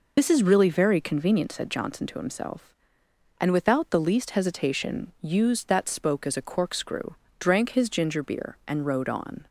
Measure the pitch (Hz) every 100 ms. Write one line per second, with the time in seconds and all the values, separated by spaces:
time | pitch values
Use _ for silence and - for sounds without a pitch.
0 | _ - 285 311 185 202 190 160 202 180
1 | - 151 170 214 - - - - 104 -
2 | - - - - - - - _ _ _
3 | _ _ _ _ 180 180 214 262 320 170
4 | 160 226 - 202 185 - 139 135 - -
5 | 175 _ 156 185 233 240 - 190 - -
6 | 156 143 143 135 - - 180 - - -
7 | - - _ _ 175 190 240 254 240 -
8 | 160 156 143 - - - - 147 143 131
9 | 123 117 - - -